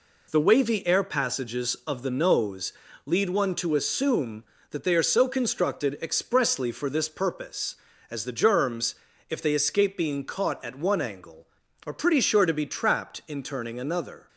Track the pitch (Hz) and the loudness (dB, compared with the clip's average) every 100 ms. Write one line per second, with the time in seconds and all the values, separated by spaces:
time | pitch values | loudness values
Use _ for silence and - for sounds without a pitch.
0 | _ _ _ 156 160 254 226 214 175 185 | _ _ _ 2 6 6 4 0 2 2
1 | 196 147 127 131 117 123 120 - - 127 | 2 -2 -2 -4 -4 -4 -4 -6 -6 -4
2 | 127 127 175 147 104 95 - - - - | -2 0 4 4 2 -4 -10 -12 -20 -18
3 | - 185 190 190 190 175 175 151 - - | -2 0 0 0 0 -2 0 0 0 0
4 | 285 220 120 110 - _ _ 143 180 170 | 2 2 0 -8 -14 _ _ -4 0 2
5 | 156 220 254 262 247 - 156 - 143 143 | 4 4 4 2 -2 0 0 2 -2 -2
6 | 165 - - 247 226 - 123 - 143 147 | -4 -4 2 2 2 0 -4 -4 -2 -2
7 | 151 - 190 - 98 - - - _ _ | -4 -2 -2 -2 -12 -8 -8 -8 _ _
8 | _ 117 123 127 208 190 131 117 117 - | _ -6 -6 2 4 4 2 -2 -6 -6
9 | _ _ _ 151 151 147 - 202 202 190 | _ _ _ -2 0 0 0 2 0 0
10 | 160 139 135 - 185 139 120 131 170 196 | -2 -2 -6 -4 -2 -2 -8 -4 0 0
11 | 123 95 85 80 - _ _ _ 151 - | -2 -6 -16 -20 -20 _ _ _ -12 -2
12 | 330 302 - 208 175 151 147 - 220 131 | 2 4 4 4 4 2 -4 -2 0 0
13 | 98 - - 147 131 135 117 120 139 175 | -4 -16 -10 -10 -6 -6 -6 -6 -2 -4
14 | 113 76 _ | -4 -12 _